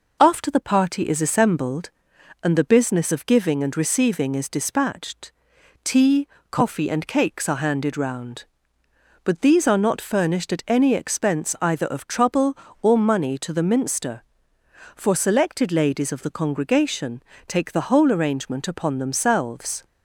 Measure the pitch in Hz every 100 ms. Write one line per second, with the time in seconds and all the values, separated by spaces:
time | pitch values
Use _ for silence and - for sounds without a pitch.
0 | _ _ 302 339 - 277 - 202 185 -
1 | - 151 156 - 220 175 127 139 - _
2 | _ _ - - 175 165 151 226 240 180
3 | 160 156 - 240 175 143 143 147 160 -
4 | 254 190 135 135 139 151 - - 262 -
5 | - - - _ _ _ _ _ - 254
6 | 269 277 285 _ _ - 143 - 151 156
7 | - 160 190 - - 139 151 143 143 143
8 | 135 127 120 120 - _ _ _ _ _
9 | _ _ - 175 277 339 285 202 214 -
10 | - 202 170 180 - 175 - 240 269 220
11 | - - 214 156 160 - 170 160 - 139
12 | - - 240 277 269 269 - - 208 233
13 | 214 214 135 135 - 165 170 240 247 -
14 | 139 113 _ _ _ _ _ - - -
15 | 220 185 202 226 339 - 214 165 151 139
16 | 143 139 151 - 151 139 139 269 302 -
17 | 135 120 _ - - 175 165 170 - 277
18 | 302 185 156 135 - 131 - - 160 131
19 | 131 131 240 220 123 120 - - _ _